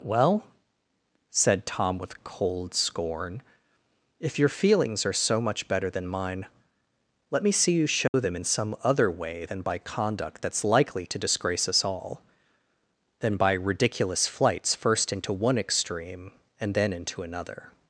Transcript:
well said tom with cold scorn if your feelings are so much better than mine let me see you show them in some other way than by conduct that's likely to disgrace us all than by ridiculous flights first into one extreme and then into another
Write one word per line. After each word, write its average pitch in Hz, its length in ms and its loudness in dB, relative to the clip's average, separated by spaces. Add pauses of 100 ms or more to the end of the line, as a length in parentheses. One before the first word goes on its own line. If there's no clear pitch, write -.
well 139 440 4 (800)
said - 380 2
tom 92 320 0
with - 240 -12
cold 90 500 -4
scorn 85 720 -4 (760)
if - 200 -4
your 143 100 6
feelings 170 560 2
are 98 80 0
so - 260 0
much 113 280 -2
better 95 240 0
than 90 160 -4
mine 92 400 -4 (840)
let 143 140 0
me 202 80 4
see 185 220 2
you 160 120 4
show - 340 0
them 92 160 -2
in 90 120 -8
some 107 360 -2
other 127 300 4
way 82 360 -8
than 95 180 -8
by 90 160 -4
conduct 104 640 -4
that's - 240 -4
likely 107 400 2
to - 120 -8
disgrace 92 480 -2
us - 160 2
all - 400 -6 (960)
than 107 180 0
by 98 160 6
ridiculous 95 720 0
flights - 460 0
first - 400 2
into 98 180 -4
one 110 240 2
extreme 90 760 -4 (260)
and 104 140 -2
then 104 180 2
into 87 300 -8
another 85 500 -10 (180)